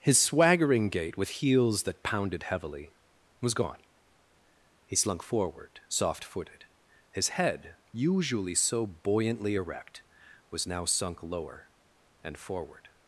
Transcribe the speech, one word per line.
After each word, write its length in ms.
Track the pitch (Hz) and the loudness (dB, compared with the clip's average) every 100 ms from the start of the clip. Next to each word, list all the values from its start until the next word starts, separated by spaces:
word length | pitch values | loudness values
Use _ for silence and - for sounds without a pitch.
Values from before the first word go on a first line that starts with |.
His 140 | - 131 | 6 6
swaggering 720 | - 143 165 175 151 120 104 | 6 6 6 6 6 4 2
gait, 260 | 90 82 | 0 -4
with 260 | - 98 - | -4 -4 0
heels 420 | 139 131 120 104 | 4 6 4 2
that 180 | - - | -4 -4
pounded 400 | - 104 98 85 | -4 -2 -2 -4
heavily, 500 | - 92 78 71 73 _ _ _ _ _ | -4 -4 -4 -10 -14 _ _ _ _ _
was 140 | 123 | -2
gone. 240 | 110 87 - _ _ _ _ _ _ _ _ _ _ _ | 0 -2 -4 _ _ _ _ _ _ _ _ _ _ _
He 80 | |
slunk 260 | 95 107 90 | -2 0 -4
forward, 580 | - 113 90 - - - _ | -2 -2 -2 -6 -20 -20 _
soft 340 | - 90 78 | -2 -2 -2
footed. 420 | - 95 82 - - _ _ _ _ | -8 -10 -10 -16 -20 _ _ _ _
His 180 | - - - | -4 -4 0
head, 380 | 170 76 - - _ | 0 -2 -12 -20 _
usually 640 | 113 151 190 151 117 92 | -2 0 2 0 -2 -2
so 320 | 85 - 120 107 | 0 0 0 -4
buoyantly 680 | 82 101 107 110 117 104 | -4 0 2 2 -2 -2
erect, 500 | 101 85 73 - - _ _ - - _ | -2 -4 -10 -14 -20 _ _ -20 -20 _
was 140 | 82 | -8
now 200 | - 87 | -4 -4
sunk 360 | 87 - 92 85 | -2 -2 -4 -6
lower 460 | 85 87 76 65 - _ _ _ _ _ | -8 -8 -8 -14 -20 _ _ _ _ _
and 140 | 82 73 | -14 -12
forward. 520 | - 92 73 71 - _ | -8 -8 -8 -16 -20 _